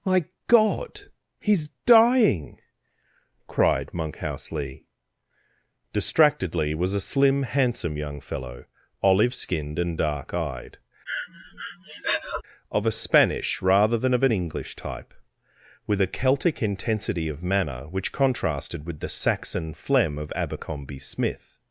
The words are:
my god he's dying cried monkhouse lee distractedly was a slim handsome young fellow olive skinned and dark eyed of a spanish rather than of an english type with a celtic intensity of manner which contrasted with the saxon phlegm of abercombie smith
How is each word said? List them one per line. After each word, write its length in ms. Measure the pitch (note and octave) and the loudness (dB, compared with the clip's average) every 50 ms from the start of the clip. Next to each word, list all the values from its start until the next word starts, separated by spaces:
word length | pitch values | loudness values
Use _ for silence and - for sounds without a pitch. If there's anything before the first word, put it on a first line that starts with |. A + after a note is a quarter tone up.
| _ | _
my 220 | F#3+ F#3 F#3 D#3 _ _ _ _ | 2 2 2 0 _ _ _ _
god 640 | - A#3+ A3 G#3+ G#3+ C3 D2+ - - _ - - - _ _ _ _ _ _ | 4 6 6 6 4 0 -2 -4 -8 _ -18 -20 -20 _ _ _ _ _ _
he's 280 | - - G#3+ E3+ D3+ - _ _ _ | 0 2 2 2 0 -6 _ _ _
dying 720 | - A#3 A3 A3+ A#3+ B3+ C4 A#3 D#3 G#2 E2 D2 A2+ - _ _ _ _ _ _ _ _ _ _ _ _ _ _ _ _ _ _ | 6 8 8 8 6 4 4 4 4 4 2 -2 -8 -12 _ _ _ _ _ _ _ _ _ _ _ _ _ _ _ _ _ _
cried 460 | - - - G2+ E2 D2+ C#2 C#2 - - | -6 0 4 4 4 4 2 -2 -4 -2
monkhouse 580 | E2+ D#2+ D#2 D2+ - - D2+ C#2+ - - - | -2 -2 -2 -4 -4 -4 -4 -4 -6 -8 -6
lee 340 | E2+ D#2 C#2+ C2 C2+ C#2+ _ _ _ _ _ _ _ _ _ _ _ _ _ _ _ _ _ _ _ _ _ _ - | -4 -4 -2 -4 -6 -12 _ _ _ _ _ _ _ _ _ _ _ _ _ _ _ _ _ _ _ _ _ _ -4
distractedly 800 | G#2 - - - - D#3 D3 - _ - E2 - E2 D#2 D2+ D#2 | -2 -2 0 4 4 4 4 4 _ -4 -2 0 0 0 0 0
was 200 | D#2 F2+ F#2+ G2+ | 0 0 0 0
a 140 | G2+ - | -2 -4
slim 360 | - - C#3 C#3 C3+ C3+ C#3 C3+ | -2 0 2 2 2 2 0 -2
handsome 540 | A2+ - C#3+ C3 A#2+ - - - D#2+ D2+ | -2 0 0 0 0 -2 -2 -4 -4 -4
young 240 | D2+ D2 D2 D2 C#2+ | -4 -4 -4 -6 -8
fellow 420 | - - - C#2 B1+ B1+ B1 B1 - _ _ _ _ _ _ _ - | -6 -6 -6 -4 -4 -6 -8 -10 -14 _ _ _ _ _ _ _ 4
olive 320 | G2 F#2+ G2 A2+ B2 - | 4 6 6 4 2 2
skinned 420 | - - - F#2 D#2 D2 D2 D2+ | -4 -2 -2 -2 -2 -2 -2 -2
and 220 | E2+ F2 F2 E2+ | -2 0 0 0
dark 380 | D#2+ E2 D2+ D2 C#2+ C2+ - - | 0 0 0 0 -2 -6 -4 -4
eyed 420 | F2 E2 C#2+ B1+ B1 A#1+ B1 - _ _ _ _ _ _ - - - - - - C6+ C6+ C6+ C6+ C6+ C6+ C6+ - - - - - - - - - - - - - - - - - _ _ _ | -2 -2 -2 -4 -8 -10 -14 -18 _ _ _ _ _ _ -8 -8 -8 -8 -10 -14 -18 -18 -18 -14 -12 -12 -12 -12 -14 -18 -18 -18 -8 -4 -4 -4 -4 -4 -6 -8 -8 -8 -12 -20 _ _ _
of 160 | - G#2+ G#2 | -4 0 0
a 40 | A2+ | 0
spanish 720 | - - - - - D3 C3 F#2 D2+ B1 - - - - | 0 0 -2 4 4 4 4 4 0 -4 -4 -6 -6 0
rather 380 | F#2 F#2 F#2 G2+ G#2+ A2 A#2 A2+ | 2 4 6 6 4 4 2 0
than 160 | A#2+ B2+ B2+ | 0 0 2
of 80 | A#2+ | 2
an 100 | C3 C3+ | 2 2
english 460 | A2+ F#2+ F2+ E2 - D2 C#2 - - | 2 0 -2 -2 -4 -6 -6 -6 -12
type 360 | - - D2+ B1+ A#1 - _ - - _ _ _ _ _ _ _ _ _ - - _ _ - | -8 -8 -8 -8 -8 -12 _ -20 -20 _ _ _ _ _ _ _ _ _ -20 -20 _ _ -2
with 120 | G#2+ F#2+ | 2 2
a 60 | G2 | 2
celtic 560 | F2+ - - B2 B2+ C#3 - - E3+ - - | 0 0 0 2 2 2 2 2 0 0 2
intensity 640 | A#2 G2+ G2+ - - A#2+ A2 G#2+ - - F#2 E2+ D#2+ | -2 -2 -2 -2 -2 -2 -2 0 0 -2 -2 0 -2
of 160 | D#2 D2 D2 | -2 -4 -2
manner 460 | E2+ F2+ F#2+ G2 F2+ D2 B1+ B1 C#2 D#2 | -2 0 0 0 0 0 -4 -6 -8 -4
which 240 | F2 F#2+ - - | -6 -4 -4 -4
contrasted 760 | - - C3+ C3 B2 - - E2+ D2+ C#2+ - - - D2+ D2+ | -2 0 0 0 2 0 0 0 0 -2 -4 -6 -8 -6 -6
with 140 | E2+ D#2+ D2+ | -6 -6 -6
the 80 | - D#2 | -6 -6
saxon 640 | - - - B2 G#2+ - - - - F#2+ E2 D#2+ | -4 -2 0 0 0 0 -4 -6 -4 -4 -4 -4
phlegm 440 | D#2 - - - C#3 C3 G2 D2+ D2 | -8 -10 -4 0 2 2 2 0 -2
of 140 | D2 D#2 - - | -4 -6 -4 -4
abercombie 640 | E2+ F2 D2 D#2+ - - - D#2 C#2+ C#2 C2+ C#2 C2+ | -4 -4 -4 -4 -8 -6 -6 -6 -6 -6 -8 -10 -8
smith 580 | - - - - B2+ D2+ C2+ - _ _ _ _ _ _ | -8 -8 -4 -2 -2 -2 -2 -6 _ _ _ _ _ _